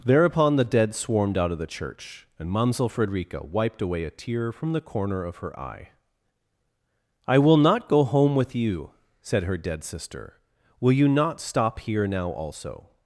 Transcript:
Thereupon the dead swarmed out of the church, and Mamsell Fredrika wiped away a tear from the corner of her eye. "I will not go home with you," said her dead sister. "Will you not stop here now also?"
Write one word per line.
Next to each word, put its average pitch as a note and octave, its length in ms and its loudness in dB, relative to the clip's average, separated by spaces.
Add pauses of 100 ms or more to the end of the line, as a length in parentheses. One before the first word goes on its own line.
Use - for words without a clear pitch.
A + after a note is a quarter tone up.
Thereupon D3+ 520 6
the C3+ 80 4
dead A2 320 2
swarmed G2+ 420 0
out F2 140 2
of E2 60 -4
the D#2+ 100 -6
church, - 600 -12 (120)
and D#2+ 100 -6
Mamsell A#2 400 0
Fredrika F#2+ 560 -4
wiped G#2+ 360 -4
away F2 220 -4
a D2+ 80 -6
tear A#2 400 -6
from D#3+ 220 -6
the D#3+ 80 -4
corner G2 420 -6
of F2 140 -10
her - 220 -12
eye. B1 300 -14 (1400)
"I B2+ 100 2
will D3+ 200 6
not D#3+ 300 2
go D3 160 2
home C#3+ 320 2
with B2+ 200 -2
you," G#2 360 -4 (300)
said G2+ 220 -4
her F2+ 140 -4
dead D#2+ 260 -8
sister. - 560 -14 (400)
"Will B2 120 2
you C#3 160 4
not C#3+ 320 0
stop - 400 -4
here G#2+ 280 -4
now F#2 240 -4
also?" - 600 -12 (140)